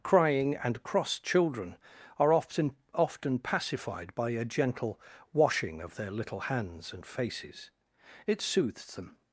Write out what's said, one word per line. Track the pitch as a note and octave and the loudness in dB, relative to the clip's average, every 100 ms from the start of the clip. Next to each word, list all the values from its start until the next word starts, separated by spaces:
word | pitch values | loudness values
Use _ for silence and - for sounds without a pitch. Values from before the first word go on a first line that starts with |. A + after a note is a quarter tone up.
Crying | - F#3+ D#3 C#3 C#3 | 6 6 8 4 2
and | C#3+ B2 A#2 | 0 -2 -2
cross | - G3+ C#3+ - | 0 0 0 -6
children | - F3+ E3+ A#2+ F2+ - - - - - | 2 2 2 -2 -8 -12 -20 -20 -20 2
are | D3 | 4
often | D#3+ - - D3+ - _ | 4 2 -2 -2 -2 _
often | - D#3+ - C#3+ B2+ | 0 0 0 -2 -2
pacified | - F3+ - C3 - F2+ F2 | 0 -2 -2 -6 -6 -8 -8
by | - A#2 | -4 -2
a | A#2 | -2
gentle | A#2 - C3 - A#2 - - - - | -2 0 0 0 -6 -6 -16 -20 -4
washing | C#3+ D3 - G2 D#2+ | 4 4 4 -4 -8
of | F2 | -10
their | - G2+ | -8 -6
little | G#2+ G#2+ G2 | -6 -6 -6
hands | - B2+ G2 E2 - | -4 -4 -4 -10 -14
and | F#2 | -14
faces | - - A#2+ - D2 - - _ _ _ - - - | -10 -6 -6 -6 -14 -18 -20 _ _ _ -20 -10 -4
it | G#3+ | -4
soothes | - - B2+ - - | 0 2 2 -4 -14
them. | - F2+ _ _ | -14 -14 _ _